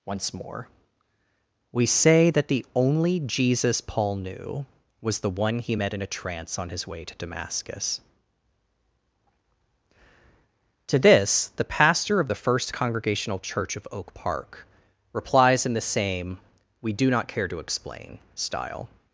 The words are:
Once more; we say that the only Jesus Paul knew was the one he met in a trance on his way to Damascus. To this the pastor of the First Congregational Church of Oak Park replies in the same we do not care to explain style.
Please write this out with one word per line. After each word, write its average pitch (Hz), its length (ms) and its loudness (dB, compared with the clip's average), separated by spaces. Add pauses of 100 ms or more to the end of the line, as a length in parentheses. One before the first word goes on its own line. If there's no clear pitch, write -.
Once 98 280 -6
more; - 340 -10 (1040)
we 123 140 4
say 165 440 6
that 147 180 0
the 127 180 0 (100)
only 160 440 2
Jesus 123 640 0
Paul 101 340 -2
knew 98 500 -8 (360)
was 110 180 -2
the 107 100 -2
one 107 300 0
he 117 160 -2
met 104 200 -2
in 98 80 -4
a 95 40 -4
trance - 520 -8
on 87 120 -6
his 87 160 -6
way 85 180 -10
to - 120 -14
Damascus. - 840 -8 (2750)
To 143 100 2
this 131 580 6
the - 80 -2
pastor 170 560 2
of 139 100 -2
the 104 80 0
First - 380 0
Congregational 110 680 -2
Church - 380 -6
of 104 140 -12
Oak - 240 -12
Park - 520 -8 (460)
replies 127 520 6
in 123 80 0
the 110 80 0
same 92 580 -2 (420)
we 113 120 -4
do 131 160 2
not 120 200 2
care 98 200 -4
to 87 100 -6
explain - 600 -10 (160)
style. - 540 -6 (240)